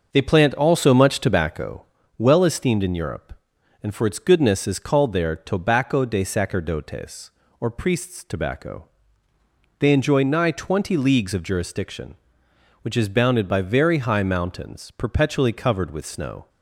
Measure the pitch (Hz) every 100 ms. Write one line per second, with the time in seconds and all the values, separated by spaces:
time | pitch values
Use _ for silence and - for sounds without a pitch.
0 | _ 139 131 156 147 - 151 170 147 127
1 | 135 - 123 92 78 - 53 - _ _
2 | _ - 113 160 180 - 135 104 95 87
3 | 76 - _ - _ _ _ _ 107 -
4 | 107 - - 180 127 98 - 92 - 147
5 | 143 95 82 80 - 98 95 117 135 143
6 | 127 107 95 110 98 98 80 80 - -
7 | - - - _ _ _ 117 - 185 175
8 | - - - 85 76 64 - 50 - _
9 | _ _ _ _ _ _ _ _ 143 143
10 | 131 139 135 156 170 - - 190 202 175
11 | 131 131 95 98 80 90 87 - 95 -
12 | - - _ _ _ _ _ _ 120 120
13 | 104 107 123 120 92 98 92 123 165 165
14 | 123 104 95 90 87 - 64 - - -
15 | 120 - 151 - 127 - 131 95 80 76
16 | - - 69 50 - _